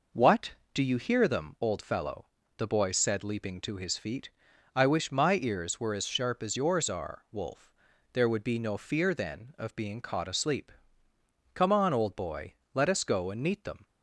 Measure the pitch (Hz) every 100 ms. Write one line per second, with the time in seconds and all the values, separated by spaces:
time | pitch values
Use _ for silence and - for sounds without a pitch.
0 | _ 117 127 220 - - _ - 135 123
1 | - 247 196 104 78 - 113 101 - 98
2 | 73 - - _ _ - 110 107 95 95
3 | - 101 104 104 98 92 - 98 92 -
4 | 107 123 - _ _ _ _ 131 135 156
5 | - 135 160 196 131 98 85 - 113 101
6 | - - 123 120 110 123 147 180 - 90
7 | 73 - _ 104 80 - _ _ _ _
8 | _ 127 120 113 123 117 113 101 - 151
9 | 185 165 90 73 120 - 110 - 104 101
10 | - 92 87 90 151 120 - - _ _
11 | _ _ _ _ _ - 185 208 190 127
12 | 107 - 90 76 98 _ _ 131 151 190
13 | - 104 90 110 151 202 - 76 - _